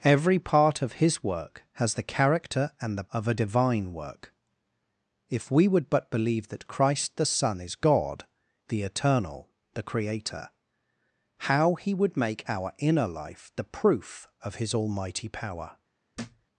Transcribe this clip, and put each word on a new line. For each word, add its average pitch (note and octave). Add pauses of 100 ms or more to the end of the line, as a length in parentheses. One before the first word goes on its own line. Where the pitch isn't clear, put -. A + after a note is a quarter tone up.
Every D#3
part D3+
of B2
His D#3+
work F2 (100)
has A#2
the G#2+
character C#3+ (100)
and G#2+
the F#2+
of A2+
a A#2
divine A2
work. D2+ (960)
If A#2+
we D#3+
would F#3
but -
believe A2+
that -
Christ -
the D#3+
Son A2
is F2+
God, F2+ (440)
the G#2
Eternal, F#2+ (240)
the G#2+
Creator, G#2+ (1000)
how D#3
He G3+
would F#3+
make A2+
our F#2
inner D3
life E2
the A2
proof - (160)
of -
His A2
Almighty G#2
power! E2+ (800)